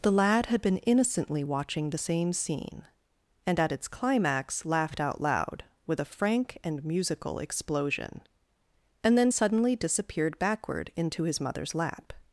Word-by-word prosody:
The 210 - +5
lad 200 +4 +5
had 235 -2 +1
been 190 -2 +2
innocently 230 - +2
watching 145 +2 -3
the 160 - -4
same 170 +2 0
scene, - - -4 0.6
and 180 -1 +2
at 160 -2 +3
its 140 - -4
climax 200 - 0
laughed 160 -1 0
out 145 -1 -2
loud, 150 -1 -1 0.2
with 160 -2 -1
a 145 - -1
frank 225 - -1
and 155 -4 -5
musical 170 0 -2
explosion, 145 -2 -3 0.8
and 225 +2 +7
then 245 +1 +6
suddenly 235 +1 +3
disappeared 165 -4 -1
backward 215 +4 -2
into 165 0 -2
his 160 -3 0
mother's 140 +3 -5
lap. 165 0 -4
165 Hz, 150 wpm, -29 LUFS, 150-215 Hz, 0.8 s, and